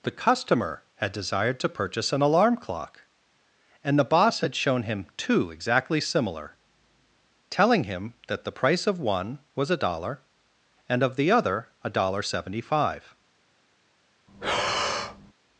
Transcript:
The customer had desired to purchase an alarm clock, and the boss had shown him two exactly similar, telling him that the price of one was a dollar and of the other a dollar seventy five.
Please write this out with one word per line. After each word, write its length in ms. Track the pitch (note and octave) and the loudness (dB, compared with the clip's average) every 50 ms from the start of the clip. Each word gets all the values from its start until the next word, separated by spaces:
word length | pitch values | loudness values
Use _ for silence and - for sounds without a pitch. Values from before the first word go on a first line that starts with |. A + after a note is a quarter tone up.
| - | -4
The 80 | A#2+ | -6
customer 720 | - - - A3+ B3+ A#3+ - - E3+ B2 G2 E2 C#2+ - _ _ _ | -6 0 2 2 2 2 2 0 2 2 2 -2 -6 -10 _ _ _
had 160 | _ A2 G2 | _ -4 -4
desired 480 | - G#2 F#2 - G#2+ G2 G#2 A#2+ B2+ - | -4 -6 -6 -2 0 0 0 0 0 -2
to 100 | - E3+ | -4 -4
purchase 420 | F3 - G2+ F2+ - A2+ A2+ - | -2 -2 -4 -2 -2 -4 -2 -2
an 100 | D3+ C#3 | 0 2
alarm 360 | C#3+ D3 D#3 E3+ G#3 A#3 A#3+ | 4 4 6 6 4 4 2
clock, 440 | A3+ - - F2+ E2 C#2+ - - - - _ _ _ _ _ _ _ _ _ _ _ _ _ _ _ - | 0 -4 -8 -6 -6 -6 -10 -14 -20 -20 _ _ _ _ _ _ _ _ _ _ _ _ _ _ _ -2
and 160 | D3 C#3+ D3 | 2 2 2
the 40 | C#3 | 4
boss 360 | - D#3+ E3+ G3 A3+ - - | 4 4 6 6 4 2 0
had 160 | - D#3 C3 | -4 -4 -2
shown 280 | - - D3 B2+ B2 G#2+ | -2 0 0 0 0 -2
him 240 | A2 A2 G2+ F#2 - _ | -4 -4 -6 -6 -10 _
two 360 | - - - B3 F3+ G#2+ E2+ | -10 -2 2 2 2 2 0
exactly 500 | D#2+ E2 - A2+ A#2+ C3 - - E3 D3+ | -6 -8 -2 2 2 2 2 2 -2 -2
similar, 560 | D3 - - E3 B2 G2 E2 D#2 D2+ - - _ _ _ _ _ _ _ _ _ _ _ _ _ _ _ _ _ _ _ | -2 0 0 0 0 0 -4 -6 -10 -14 -18 _ _ _ _ _ _ _ _ _ _ _ _ _ _ _ _ _ _ _
telling 340 | - - F#3+ A#3 B3 F#3 A2+ | 0 2 4 4 4 2 2
him 320 | F#2+ G2 F2+ G2 A#2 - _ - | -2 -4 -6 -6 -10 -12 _ -8
that 160 | - G#2 - _ | -8 -8 -6 _
the 80 | G#2 | -10
price 380 | - - - C3 E3+ F3+ - | -4 0 2 2 2 2 0
of 120 | A3 G3 F3 | -2 -2 0
one 400 | D3 G#2+ G2 F2+ F#2 G#2+ C3+ - _ _ _ | -2 0 0 0 -2 -4 -8 -12 _ _ _
was 140 | C3+ C#3+ D3 | -4 -2 -2
a 80 | F#3 | 0
dollar 440 | D3+ - F#2 E2+ D#2+ E2+ G#2+ C#3 - _ _ _ _ _ _ _ _ _ _ _ _ _ | 0 0 -2 -2 -4 -6 -8 -8 -10 _ _ _ _ _ _ _ _ _ _ _ _ _
and 160 | - B2 B2 C3+ | -2 0 2 2
of 120 | B2+ A#2+ | 0 0
the 140 | C3+ C#3 E3+ | 0 2 4
other 400 | A3 A#3+ - G2 F#2 G#2+ A#2+ _ _ _ - | 4 2 2 0 -2 -2 -6 _ _ _ -10
a 60 | A2+ | -4
dollar 320 | G#2 A2 F#2+ F#2+ F#2+ G2+ | -2 0 0 0 -2 -2
seventy 400 | G2+ - - F2+ - F#2 F#2+ A2+ | -4 -4 -6 -6 -6 -6 -8 -8
five. 540 | - - D3+ D3+ C#3 F#2+ D#2 D2 - - _ _ _ _ _ _ _ _ _ _ _ _ _ _ _ _ _ _ _ _ _ _ _ _ - - - - - - - - - - - - - - - - - - - - _ _ _ _ _ | -4 -2 0 0 0 0 -2 -6 -12 -20 _ _ _ _ _ _ _ _ _ _ _ _ _ _ _ _ _ _ _ _ _ _ _ _ -18 -8 -4 -4 -2 -2 -2 -2 -2 -2 -2 -2 -4 -4 -8 -10 -14 -18 -20 -20 _ _ _ _ _